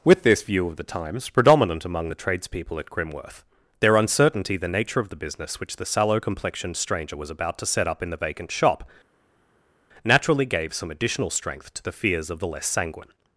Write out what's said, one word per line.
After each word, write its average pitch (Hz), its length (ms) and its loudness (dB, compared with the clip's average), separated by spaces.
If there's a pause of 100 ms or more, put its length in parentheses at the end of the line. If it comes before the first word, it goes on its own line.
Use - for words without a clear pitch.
With 175 200 8
this 110 180 6
view 92 240 0
of 82 120 -8
the - 60 -10
times 85 460 -8
predominant 127 560 6
among 82 240 -4
the 78 80 -6
tradespeople 90 640 -6
at - 100 -10
Grimworth, 78 540 -8 (380)
their 110 160 6
uncertainty 107 580 2
the 87 140 -6
nature 104 320 -2
of 98 80 -8
the - 60 -14
business 82 440 -10
which - 160 -10
the 92 80 -12
sallow 107 380 2
complexioned 92 560 -6
stranger 78 400 -6
was 76 120 -10
about 82 280 -6
to 104 80 -8
set 95 200 0
up 80 160 -4
in 87 80 -4
the 85 80 -6
vacant 80 320 -6
shop, - 380 0 (1160)
naturally 139 400 4
gave 82 280 -4
some 90 160 -8
additional 101 400 -2
strength - 440 -6
to - 100 -14
the 90 80 -4
fears 85 380 -2
of 82 100 -6
the 92 80 -4
less 73 200 -8
sanguine. 87 420 -4 (280)